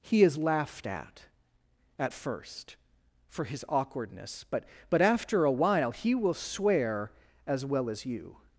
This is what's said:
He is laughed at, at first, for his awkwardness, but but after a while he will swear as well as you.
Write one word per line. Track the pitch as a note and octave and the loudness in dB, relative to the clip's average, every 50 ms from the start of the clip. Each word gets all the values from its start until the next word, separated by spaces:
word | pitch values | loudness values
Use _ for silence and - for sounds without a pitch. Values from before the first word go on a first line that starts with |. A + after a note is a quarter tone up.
He | _ - A3+ G#3+ G3+ | _ 2 6 8 8
is | E3+ C#3 | 8 6
laughed | D#3 D#3 D#3+ D#3+ D#3 D3 - - - - | 2 0 0 0 0 -2 -4 -8 -10 -8
at, | A2 F#2+ D#2+ B1 - _ - - _ _ _ _ _ _ _ _ _ _ _ _ _ _ - | -6 -6 -6 -10 -12 _ -20 -20 _ _ _ _ _ _ _ _ _ _ _ _ _ _ -4
at | C#3 B2 | -4 -4
first, | - - - C#3+ A2+ D2+ - - - - - - - _ _ _ _ _ _ _ _ _ _ _ | -4 -6 -6 -6 -6 -6 -10 -14 -16 -16 -16 -18 -20 _ _ _ _ _ _ _ _ _ _ _
for | - - D3+ | -8 -6 -6
his | F#2+ C#3 B2+ - - | -6 -6 -10 -6 -2
awkwardness, | D#3+ E3+ E3 - - C3+ A2+ F#2+ F#2+ F2+ - - - - - _ | -2 -2 -2 -2 -6 -8 -8 -8 -10 -14 -12 -12 -12 -14 -8 _
but | - B2 - - - - - _ | -4 -4 -4 -6 -20 -20 -4 _
but | F3 E3 | 2 4
after | F3 G#3 A#3 A3+ - - A3+ F#3+ D#3 | 4 4 4 2 -2 -2 2 2 4
a | C#3+ | 4
while | C3 B2 D#3+ G3 G3+ E3+ C3+ A#2+ | 4 4 2 4 4 2 2 0
he | A#2 - - A3+ B3+ | -4 -2 0 0 0
will | B3+ G#3+ F#3 | 2 2 0
swear | D#3+ - - - - - G3 G#3 G3 D#3 B2 A2 G#2+ G#2 G#2 G#2+ - - _ _ _ _ _ | 0 -2 -6 -8 -6 0 2 2 4 4 2 0 -2 -4 -4 -6 -10 -20 _ _ _ _ _
as | D3 C#3 C3+ C3+ | -4 -4 -2 -2
well | C#3 C#3 C3+ B2+ A#2 | -2 -2 0 0 -2
as | G#2+ G#2+ - | -4 -6 -6
you. | C3 A#2+ G2+ E2+ - - - _ _ _ | -6 -6 -6 -8 -12 -18 -20 _ _ _